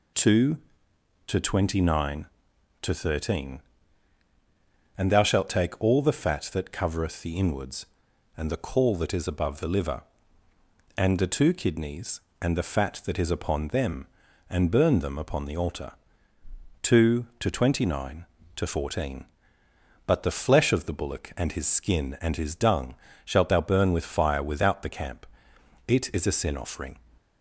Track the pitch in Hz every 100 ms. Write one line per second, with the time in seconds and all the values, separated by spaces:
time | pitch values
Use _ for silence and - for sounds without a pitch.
0 | _ - 113 107 135 156 - _ _ _
1 | _ _ - 98 - 101 98 98 90 76
2 | 71 73 82 _ _ _ _ _ - 85
3 | 82 73 - 92 67 65 _ _ _ _
4 | _ _ _ _ _ _ _ _ _ -
5 | 95 101 104 104 95 - 87 - 110 131
6 | 147 - - 76 - 95 - - 87 82
7 | 80 - 87 85 95 69 65 - - _
8 | _ _ _ - 78 80 - 131 127 92
9 | 82 90 80 76 76 73 82 98 82 62
10 | - _ _ _ _ _ _ _ _ -
11 | 95 92 90 - 147 180 92 80 76 76
12 | - - _ _ 87 85 - - 101 -
13 | - 92 85 82 - 76 76 131 117 69
14 | - _ _ _ _ 90 87 117 160 107
15 | 73 71 76 76 71 78 87 - 71 -
16 | _ _ _ _ - - - - - 117
17 | 113 120 120 _ - - 123 139 107 71
18 | 67 78 - _ - - - 76 71 -
19 | 71 65 - _ _ _ _ _ _ _
20 | - 90 87 - - 139 - 92 - 78
21 | 73 67 - - 82 82 73 - - 85
22 | 67 67 82 76 78 82 113 82 65 -
23 | - - - 98 90 90 78 98 95 85
24 | - - 76 71 73 73 98 - - -
25 | 71 62 - - _ - _ - - 123
26 | - 95 104 87 87 71 58 - 67 -
27 | _ _ _ _